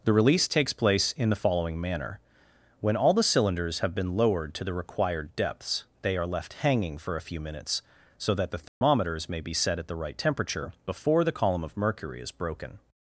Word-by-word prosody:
The 110 Hz, -, +4 dB
release 135 Hz, +12 st, +6 dB
takes 150 Hz, -5 st, +3 dB
place 100 Hz, -4 st, +4 dB
in 115 Hz, -4 st, 0 dB
the 105 Hz, -, +3 dB
following 85 Hz, -4 st, 0 dB
manner: 90 Hz, 0 st, -5 dB, 0.6 s
when 105 Hz, +1 st, +1 dB
all 140 Hz, -, +6 dB
the 230 Hz, 0 st, +5 dB
cylinders 85 Hz, -5 st, +2 dB
have 95 Hz, -, 0 dB
been 90 Hz, 0 st, -3 dB
lowered 95 Hz, -10 st, +2 dB
to -, -, -4 dB
the 95 Hz, -1 st, -4 dB
required 85 Hz, -3 st, -3 dB
depths, -, -, -2 dB, 0.2 s
they 95 Hz, -1 st, 0 dB
are 85 Hz, -, -1 dB
left 90 Hz, +1 st, -5 dB
hanging 110 Hz, -, +1 dB
for 80 Hz, +1 st, -5 dB
a 80 Hz, -, -11 dB
few 85 Hz, -, -7 dB
minutes, 75 Hz, -1 st, -3 dB, 0.3 s
so -, -, +1 dB
that -, -, -1 dB
the -, -, -5 dB
thermometers 80 Hz, -1 st, +1 dB
may 85 Hz, -2 st, -5 dB
be 80 Hz, +2 st, -8 dB
set 85 Hz, +1 st, +2 dB
at 85 Hz, 0 st, -8 dB
the 85 Hz, -, -6 dB
right 80 Hz, -3 st, -7 dB
temperature -, -, -1 dB
before 160 Hz, +3 st, +2 dB
the 165 Hz, -, 0 dB
column 90 Hz, -4 st, +1 dB
of 75 Hz, -, -14 dB
mercury 105 Hz, -, -3 dB
is -, -, -7 dB
broken. -, -, -8 dB
90 Hz, 205 wpm, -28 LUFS, 80-105 Hz, 0.6 s, release